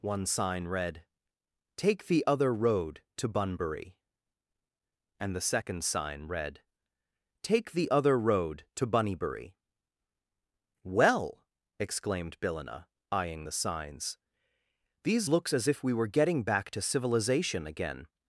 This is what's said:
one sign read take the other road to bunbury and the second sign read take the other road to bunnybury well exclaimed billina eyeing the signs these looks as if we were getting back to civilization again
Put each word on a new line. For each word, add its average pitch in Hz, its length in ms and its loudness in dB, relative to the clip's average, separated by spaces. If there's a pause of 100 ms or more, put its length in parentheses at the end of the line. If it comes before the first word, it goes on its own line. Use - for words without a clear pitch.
one 101 240 -2
sign 90 420 -2
read 87 380 -4 (720)
take 196 300 0
the 170 180 4
other 135 260 4
road 104 500 2 (160)
to 131 100 -2
bunbury 92 720 -2 (1200)
and 98 160 -4
the 90 120 -2
second 98 360 -2
sign 73 420 -4
read 78 360 -6 (800)
take 220 300 0
the 170 180 0
other 135 280 6
road 92 460 2 (120)
to 127 100 0
bunnybury 90 720 -2 (1300)
well 120 600 2 (320)
exclaimed 92 640 -4
billina 78 480 -6 (240)
eyeing 85 320 -4
the - 160 -8
signs 78 600 -6 (840)
these 202 280 0
looks 165 260 2
as 120 120 0
if 143 160 2
we 127 120 0
were 113 260 2
getting 156 240 2
back 98 280 0
to - 200 -4
civilization 120 720 0
again 76 440 -8 (200)